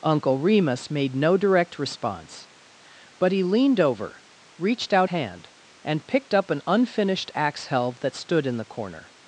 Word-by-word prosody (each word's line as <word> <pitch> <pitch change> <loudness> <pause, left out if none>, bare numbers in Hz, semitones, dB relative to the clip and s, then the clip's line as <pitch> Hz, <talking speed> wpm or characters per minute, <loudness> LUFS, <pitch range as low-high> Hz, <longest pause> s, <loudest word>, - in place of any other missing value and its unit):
Uncle 150 -4 +2
Remus 170 - +2
made 140 -3 -2
no 160 +7 +4
direct 185 -4 +2
response; 140 -2 -7 0.7
but 185 0 +3
he 195 -1 +1
leaned 245 +9 +3
over, - - 0 0.3
reached 205 +4 -2
out 185 -1 +5
hand, 115 - -6 0.3
and 150 0 -4
picked 265 -4 -1
up 195 -2 +3
an 145 -3 -2
unfinished 205 -1 +1
axe 150 0 -2
helve 125 -2 -2
that 135 -2 -4
stood 160 -5 -1
in 125 -2 -2
the 110 - -6
corner. 95 -10 -12
160 Hz, 160 wpm, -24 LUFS, 135-195 Hz, 0.7 s, out